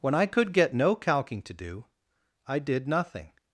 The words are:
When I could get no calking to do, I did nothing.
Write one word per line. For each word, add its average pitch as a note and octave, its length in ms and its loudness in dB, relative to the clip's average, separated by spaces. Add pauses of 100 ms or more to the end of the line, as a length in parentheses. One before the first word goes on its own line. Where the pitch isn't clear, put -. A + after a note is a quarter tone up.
When C3+ 140 0
I F3+ 100 2
could G3+ 260 0
get E3+ 240 4
no D#3 220 4
calking C#3 460 -2
to - 100 -16
do, F2+ 320 -10 (640)
I C#3 100 -2
did C3+ 300 -2
nothing. D3+ 460 -4 (200)